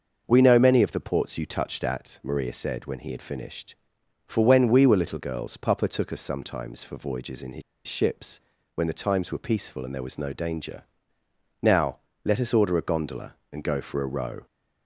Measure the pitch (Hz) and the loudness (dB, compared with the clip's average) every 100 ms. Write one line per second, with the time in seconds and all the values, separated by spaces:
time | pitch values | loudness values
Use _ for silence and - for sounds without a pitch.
0 | _ _ - 123 127 120 127 127 101 90 | _ _ 4 6 8 8 6 6 4 0
1 | - 85 71 - 78 - - - 65 65 | -2 -2 -2 -4 -4 -4 -4 -4 -4 -4
2 | - - 65 71 64 - 73 60 69 65 | -8 -12 -4 -2 -2 -4 -4 -6 -6 -10
3 | 71 62 - 69 55 - - - _ _ | -8 -10 -8 -8 -8 -12 -16 -20 _ _
4 | _ _ _ 113 113 131 120 127 135 101 | _ _ _ 2 6 6 6 6 6 4
5 | 82 76 71 62 57 - - 101 104 - | 2 -4 -6 -6 -8 -6 -2 0 0 -2
6 | 92 78 - 69 65 65 57 58 - 64 | -4 -4 -4 -4 -6 -8 -8 -10 -12 -10
7 | 71 64 64 64 65 69 - _ - - | -6 -6 -8 -10 -12 -12 -16 _ -10 0
8 | 107 - - - _ _ _ - 82 - | 0 0 -10 -10 _ _ _ -4 -2 -2
9 | 107 95 87 76 - 110 - 65 64 65 | 0 -2 -2 -6 -2 -2 -2 -6 -8 -8
10 | 64 - 71 69 85 82 - - _ _ | -8 -6 -6 -4 -4 -4 -8 -14 _ _
11 | _ _ _ _ _ _ 110 92 71 - | _ _ _ _ _ _ 4 4 2 -4
12 | _ _ 101 104 123 117 98 85 - 82 | _ _ -2 0 2 2 4 0 0 -2
13 | 73 64 52 _ _ 76 73 71 - 71 | -2 -8 -12 _ _ -8 -4 -4 -4 -4
14 | 67 67 58 53 - _ _ _ | -4 -4 -6 -8 -16 _ _ _